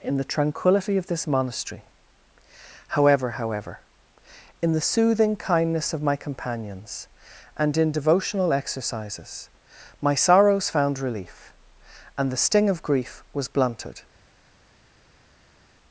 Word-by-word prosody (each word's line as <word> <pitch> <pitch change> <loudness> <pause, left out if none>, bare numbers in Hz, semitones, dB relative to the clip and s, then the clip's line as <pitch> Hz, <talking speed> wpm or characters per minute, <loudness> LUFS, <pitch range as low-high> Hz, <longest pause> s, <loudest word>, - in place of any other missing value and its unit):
In 140 - -2
the 135 - -1
tranquillity 185 +8 +1
of 185 - -2
this 170 -1 -4
monastery, 130 -4 -3 1.0
however 140 -4 +3
however, 115 -4 -6 0.8
in 165 -1 +2
the 160 - +1
soothing 225 +3 +3
kindness 165 -4 0
of 155 -2 -5
my 145 -1 +1
companions, 115 -7 -8 0.5
and 150 0 0
in 160 -1 +2
devotional 165 +3 +1
exercises, 115 -6 -5 0.5
my 145 0 +2
sorrows 195 +6 +5
found 140 -2 0
relief, 115 -9 -8 0.6
and 135 -1 -1
the 130 - -5
sting 210 +9 +4
of 180 -4 -2
grief 135 -5 -3
was 140 -2 -3
blunted. 125 -5 -3
145 Hz, 115 wpm, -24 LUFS, 130-175 Hz, 1.0 s, sorrows